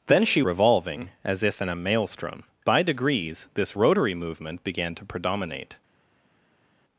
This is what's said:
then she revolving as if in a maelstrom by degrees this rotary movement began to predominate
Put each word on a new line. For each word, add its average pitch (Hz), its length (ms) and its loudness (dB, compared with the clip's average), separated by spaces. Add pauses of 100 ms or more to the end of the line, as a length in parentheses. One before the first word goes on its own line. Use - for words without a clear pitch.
then 180 180 6
she 170 180 2
revolving 90 680 2 (140)
as 95 180 -2
if 104 200 -2
in 92 60 -2
a 87 80 -4
maelstrom 92 680 -4 (200)
by 123 180 4
degrees 127 720 -2
this 101 220 -2
rotary 123 400 4
movement 80 500 -8
began 87 320 -4
to - 80 -16
predominate 90 720 -6 (1200)